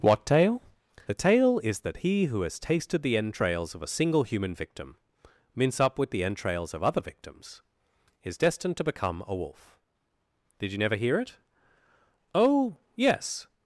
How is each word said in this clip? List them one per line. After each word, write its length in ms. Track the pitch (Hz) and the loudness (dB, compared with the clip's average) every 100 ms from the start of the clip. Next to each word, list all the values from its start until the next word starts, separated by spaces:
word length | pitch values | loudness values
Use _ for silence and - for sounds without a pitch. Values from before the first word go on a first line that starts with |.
What 240 | 107 107 | 6 4
tale? 380 | - 147 185 240 - _ _ - | 4 4 4 2 -8 _ _ -18
The 80 | - | -8
tale 460 | 104 180 233 254 240 | 0 4 6 4 4
is 220 | 110 101 | 0 -2
that 160 | 90 - | -6 -2
he 280 | 175 202 | 0 2
who 160 | 170 110 | 0 0
has 160 | 85 - | -4 -6
tasted 460 | - 165 - 170 | -2 -2 0 -2
the 120 | 139 | 0
entrails 600 | 110 110 - 95 85 82 | 0 -2 -2 0 0 -4
of 80 | 85 | -8
a 40 | - | -8
single 360 | - 165 160 | -2 2 2
human 320 | 117 107 95 | 0 -2 -2
victim 420 | 85 80 - 67 - _ _ - _ _ | -6 -10 -10 -14 -16 _ _ -20 _ _
mince 240 | - 131 - | -2 -2 2
up 200 | 135 - | 0 0
with 100 | 135 | -4
the 140 | 101 | -2
entrails 500 | 90 101 98 87 82 | -2 -2 -4 -4 -6
of 80 | 78 | -2
other 200 | 98 165 | -2 -2
victims 600 | - - - - - - _ _ _ _ _ _ | -8 -16 -20 -20 -20 -20 _ _ _ _ _ _
is 120 | 92 | -12
destined 420 | 85 165 - 180 170 | 0 0 0 -6 -2
to 60 | |
become 400 | 156 - 95 87 92 | -4 -2 -4 -4 -6
a 80 | |
wolf. 420 | 95 78 - - _ _ _ _ _ _ _ _ _ | -6 -6 -10 -20 _ _ _ _ _ _ _ _ _
Did 140 | 98 | -6
you 80 | 101 | -2
never 160 | 107 | 0
hear 240 | 104 120 170 | 0 0 0
it? 180 | 254 - _ _ _ _ _ _ _ _ _ | -4 -14 _ _ _ _ _ _ _ _ _
Oh, 440 | - 247 285 254 170 _ | 2 4 4 0 -6 _
yes. 500 | - 247 - - - - _ | 0 0 2 -4 -10 -12 _